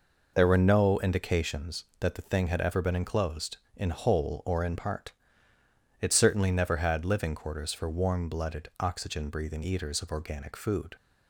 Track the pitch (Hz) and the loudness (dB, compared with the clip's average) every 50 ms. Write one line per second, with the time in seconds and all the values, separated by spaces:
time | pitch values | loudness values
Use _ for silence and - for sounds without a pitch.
0 | _ _ _ _ _ _ _ - 90 90 92 92 92 95 104 104 101 98 98 - | _ _ _ _ _ _ _ 4 6 8 8 8 8 8 8 8 6 6 4 4
1 | - 95 90 92 - - 92 85 80 - - 73 78 82 82 - - _ _ _ | 2 0 0 0 0 0 0 0 0 -2 -6 -6 -8 -8 -10 -10 -12 _ _ _
2 | - 87 - - - - - 95 92 85 87 85 85 85 - 95 82 90 87 90 | -2 -2 -2 -4 -6 -2 0 0 0 0 0 0 -2 0 0 0 0 0 0 0
3 | 87 - - 107 98 80 78 80 - - - _ _ _ _ - 98 90 82 - | -2 -2 0 0 0 0 -4 -6 -8 -10 -10 _ _ _ _ -4 -4 -4 -4 0
4 | - 120 104 82 71 - - - - - 87 82 85 87 85 - - 104 98 - | 2 2 2 2 2 -2 -6 -6 -4 -2 -2 0 0 -2 -4 -4 -4 -6 -6 -6
5 | _ - _ _ _ _ _ _ _ _ _ _ _ _ _ _ _ _ _ _ | _ -16 _ _ _ _ _ _ _ _ _ _ _ _ _ _ _ _ _ _
6 | - 92 - - 117 110 - 104 95 95 92 90 90 - 87 80 90 85 80 80 | -2 0 4 6 6 6 4 4 2 2 4 2 2 0 0 0 2 0 0 0
7 | 80 90 104 104 - 80 76 - - 78 76 76 76 - - - - 80 78 87 | 0 -2 0 0 0 -4 -4 -6 -8 -8 -8 -6 -8 -8 -8 -6 -6 -4 -2 0
8 | 92 92 90 90 87 80 80 82 80 80 - 76 - - _ - 92 87 - - | 0 0 0 -2 -2 -4 -4 -4 -4 -4 -6 -8 -12 -12 _ -4 -4 -4 -4 -6
9 | - - - 78 76 73 - 78 78 78 78 78 80 90 95 90 78 73 73 - | -10 -8 -6 -6 -6 -4 -4 -6 -6 -4 -6 -6 -4 -4 -4 -4 -4 -4 -6 -6
10 | - 80 80 78 78 - 78 71 69 - - - - 110 104 82 76 85 - - | -6 -4 -6 -6 -6 -6 -8 -8 -10 -12 -14 -6 -2 -2 -2 -2 -4 -8 -16 -20
11 | _ _ _ _ _ | _ _ _ _ _